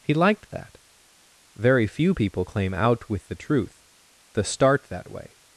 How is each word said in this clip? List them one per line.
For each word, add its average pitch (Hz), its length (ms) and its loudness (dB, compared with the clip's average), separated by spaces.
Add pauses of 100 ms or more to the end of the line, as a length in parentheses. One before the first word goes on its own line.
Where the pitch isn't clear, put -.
He - 120 -2
liked 180 360 0
that. - 280 -14 (760)
Very 117 320 4
few 175 280 0
people 95 320 -2
claim 95 300 -2
out 110 360 0
with 101 180 -4
the 92 80 -10
truth - 500 -4 (480)
the 104 100 -2
start 135 400 2
that - 260 -12
way. - 280 -16 (180)